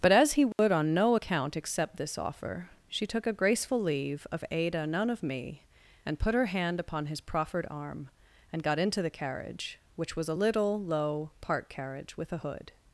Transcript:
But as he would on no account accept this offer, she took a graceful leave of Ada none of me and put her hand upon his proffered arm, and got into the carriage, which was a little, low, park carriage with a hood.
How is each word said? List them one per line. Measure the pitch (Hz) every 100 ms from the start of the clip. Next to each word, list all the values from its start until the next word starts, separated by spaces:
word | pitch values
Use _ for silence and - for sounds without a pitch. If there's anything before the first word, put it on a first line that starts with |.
But | 185
as | 202 294
he | -
would | 269 214 214
on | 170 156
no | 165 226
account | 233 - 165 139 156
accept | - - 151 -
this | 147 -
offer, | 80 - - - 175 - _
she | -
took | 214 226 226
a |
graceful | 208 190 226 - 247
leave | 185 143 139 147 -
of | 165 -
Ada | 165 170 170 151
none | 165 233
of | 233
me | 151 131 - 147 _ - - -
and | - 151
put | 214
her | 233
hand | 240 185 170 175
upon | - 156 147
his | 156
proffered | - 165 156 175 -
arm, | 147 143 - 135 _ - _ _
and | 165
got | 151 151
into | 190 202
the | 165
carriage, | - 143 131 - - - - _ -
which | 165
was | - 160
a |
little, | 160 214 220 208 208
low, | 185 156 151 151 156 _
park | - 151 -
carriage | - 135 135 -
with | - 165
a | 165
hood. | 151 - - _ _